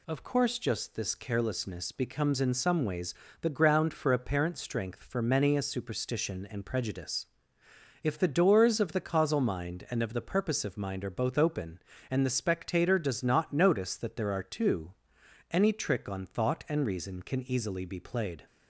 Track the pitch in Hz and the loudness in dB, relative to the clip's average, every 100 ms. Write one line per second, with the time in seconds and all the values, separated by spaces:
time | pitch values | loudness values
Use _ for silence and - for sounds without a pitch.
0 | - 156 - 247 240 - 143 110 - - | -8 -10 0 2 2 2 0 0 -2 -6
1 | 101 - - 120 113 95 - 87 - - | -4 -6 -2 0 0 -2 -6 -6 -8 -4
2 | 131 - 147 135 131 127 180 175 113 87 | -6 0 0 2 0 2 0 2 0 -2
3 | 87 - - - 160 139 156 151 160 - | -6 -10 -20 -6 -4 4 4 6 2 0
4 | 139 127 - 143 160 - - 123 95 - | 2 2 2 0 0 -2 -6 -4 -4 -8
5 | - 123 117 135 143 147 135 123 117 107 | -6 -2 2 4 4 2 0 -6 -6 -8
6 | - 117 - 92 98 104 - 131 113 92 | -4 -4 -4 -6 -6 -8 -4 -4 -2 -6
7 | 82 - - _ _ _ _ - - _ | -8 -8 -10 _ _ _ _ -20 -20 _
8 | 156 - 180 139 180 208 233 220 196 185 | -4 0 0 4 6 8 6 4 0 -2
9 | - 165 156 147 123 90 87 90 - 120 | 0 2 2 2 2 0 -4 -6 -4 -2
10 | 113 117 - 190 190 147 101 104 98 95 | -2 -4 -2 -2 -2 -4 -4 -4 -4 -4
11 | 98 90 127 123 160 - 82 85 _ - | -4 -2 0 4 2 2 -8 -12 _ -20
12 | - 135 131 - - 165 - 170 170 190 | -4 0 0 0 -2 -2 0 0 4 2
13 | 147 117 123 135 - 143 190 120 92 - | 2 -2 2 2 2 2 4 2 -4 -6
14 | 113 - 104 95 - - 226 92 82 - | -6 -2 -2 -2 -4 -2 0 0 -4 -16
15 | _ _ - - _ - 220 214 - 123 | _ _ -20 -20 _ 2 2 2 -2 -2
16 | - 95 95 - 117 160 - 151 127 92 | -2 -8 -6 0 0 0 -4 -2 0 -2
17 | 95 92 - 127 127 127 107 92 90 92 | -4 -10 -4 -6 -2 -2 -2 -4 -6 -8
18 | - 123 104 82 - _ | -6 -4 -4 -6 -16 _